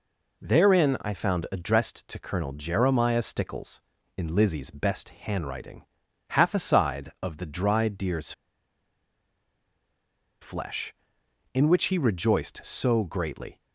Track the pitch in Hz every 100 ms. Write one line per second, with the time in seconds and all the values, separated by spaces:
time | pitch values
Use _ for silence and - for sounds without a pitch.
0 | _ _ _ _ 82 127 202 185 147 131
1 | 104 101 104 90 - 90 85 110 - -
2 | - - - 92 71 73 76 87 131 131
3 | 120 117 117 - - 58 - - _ _
4 | _ - 80 87 107 78 65 71 101 -
5 | - - - 101 73 65 50 50 _ _
6 | _ _ _ - 170 202 - 120 76 69
7 | 69 _ 92 78 80 78 101 110 113 98
8 | 95 82 - - _ _ _ _ _ _
9 | _ _ _ _ _ _ _ _ _ _
10 | _ _ _ _ - 87 - - - _
11 | _ _ _ _ _ 131 151 175 - 185
12 | 127 90 113 95 - - - - 127 117
13 | 90 95 80 - 60 - _